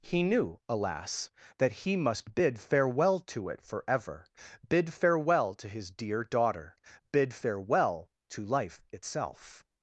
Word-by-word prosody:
He 175 -1 +1
knew, 220 +5 +1
alas! 105 -4 -3 0.3
that 130 -1 +4
he 195 0 -2
must 115 - -1
bid 115 +1 +2
farewell 140 - +3
to - - -8
it - - -8
for - - -8
ever, - - -2 0.4
bid 165 0 +3
farewell 170 - +3
to 105 - -13
his 100 -3 -10
dear 110 +3 -4
daughter 110 -8 0 0.4
bid 135 -4 +3
farewell 100 -2 0 0.2
to 105 - -9
life 120 -7 -2
itself. - - -8
125 Hz, 140 wpm, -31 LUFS, 105-165 Hz, 0.4 s, that